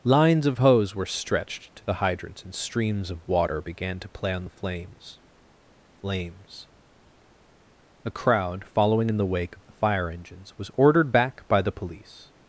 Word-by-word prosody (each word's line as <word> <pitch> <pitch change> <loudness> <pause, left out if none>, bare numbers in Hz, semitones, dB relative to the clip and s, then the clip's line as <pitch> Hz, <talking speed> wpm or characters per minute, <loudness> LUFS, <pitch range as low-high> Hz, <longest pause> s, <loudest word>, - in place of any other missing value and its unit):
Lines 150 +4 +5
of 135 -3 +1
hose 120 -6 +5
were 95 -1 -3
stretched - - -4
to - - -20
the - - -1
hydrants, - - -3
and 95 +1 -14
streams 105 -6 -3
of 85 -1 -12
water 85 -4 +1
began 90 +3 -7
to 100 - -12
play 95 0 -5
on 90 0 -6
the 90 - -11
flames 90 -2 -10 0.7
flames. 95 -1 -8 1.4
A - - -5
crowd, 90 +1 0
following 110 +2 +2
in 110 - 0
the 100 - +1
wake 90 -2 -3
of 95 - -27
the - - -26
fire 95 -6 0
engines, 90 +3 -16
was 100 -2 -10
ordered 150 0 +6
back 125 +1 +2
by 100 - +4
the - - -2
police. 90 -4 -14
95 Hz, 170 wpm, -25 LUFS, 90-110 Hz, 1.4 s, ordered